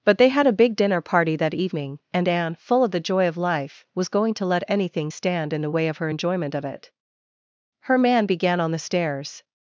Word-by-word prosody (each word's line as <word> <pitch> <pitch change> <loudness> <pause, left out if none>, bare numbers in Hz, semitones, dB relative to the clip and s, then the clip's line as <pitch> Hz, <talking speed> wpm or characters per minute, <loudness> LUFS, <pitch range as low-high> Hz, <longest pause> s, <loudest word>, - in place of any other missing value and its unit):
But 205 -1 +5
they 250 +1 +8
had 285 +1 +3
a 255 - +5
big 230 +2 +4
dinner 200 -4 +2
party 165 -1 +2
that 155 0 -1
evening, 150 -6 -4
and 180 0 +1
Anne, 170 -2 0
full 245 +8 +2
of 240 - +1
the 180 - -1
joy 185 +2 +1
of 170 0 -4
life, 165 -5 -3
was 185 -1 -3
going 215 +2 +1
to 200 - -4
let 180 0 0
anything 175 -7 -2
stand 165 -1 -3
in 155 -1 -3
the 150 - -3
way 160 +1 0
of 155 -1 -4
her 160 - -3
enjoyment 155 -1 -3
of 145 -1 -4
it. - - -11 0.9
Her 260 -1 +2
man 245 -3 +4
began 180 -2 +1
on 165 -1 0
the 165 - -2
stairs. 150 -4 -4
175 Hz, 230 wpm, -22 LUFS, 160-200 Hz, 0.9 s, they